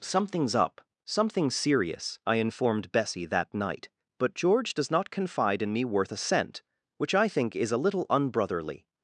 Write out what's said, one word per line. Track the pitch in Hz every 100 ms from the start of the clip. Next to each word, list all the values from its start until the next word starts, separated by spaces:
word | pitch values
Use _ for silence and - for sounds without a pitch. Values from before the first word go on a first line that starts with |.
"Something's | - 185 196 175 131
up, | 113 82 - _ _
something | - - 220 196 143
serious," | - 147 131 87 - - -
I | - 113
informed | 113 - 123 110 92
Bessie | 117 104 92 82
that | 92 85
night, | 104 98 78 - _ _ _
"but | 120
George | - 175 226 233
does | - 139
not | 160 190
confide | - 185 - 107 98
in | 104
me | 110
worth | 127 101 95
a | 107
cent, | - 175 - - _ _ _ _
which | 151
I | 190 214
think | 156 117
is | - 107
a | 117
little | 180 196 -
unbrotherly." | 135 139 113 98 87 78 69 _ _